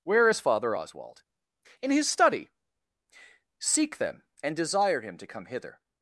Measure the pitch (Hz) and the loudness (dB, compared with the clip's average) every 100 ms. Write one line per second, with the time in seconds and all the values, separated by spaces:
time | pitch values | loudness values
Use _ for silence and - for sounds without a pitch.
0 | 160 220 226 208 139 107 117 95 78 73 | 2 4 4 4 2 2 0 -4 -6 -14
1 | 58 - _ _ _ _ _ _ 262 285 | -18 -20 _ _ _ _ _ _ 0 0
2 | 294 - 330 120 - _ _ _ _ _ | 0 4 4 4 -8 _ _ _ _ _
3 | _ - - _ _ _ - 302 302 - | _ -20 -20 _ _ _ -2 0 0 -2
4 | 95 64 _ _ 143 156 156 190 202 147 | -6 -6 _ _ -6 -4 -2 0 2 0
5 | 107 87 98 110 87 123 - - _ _ | -6 -14 -14 -14 -10 -10 -12 -20 _ _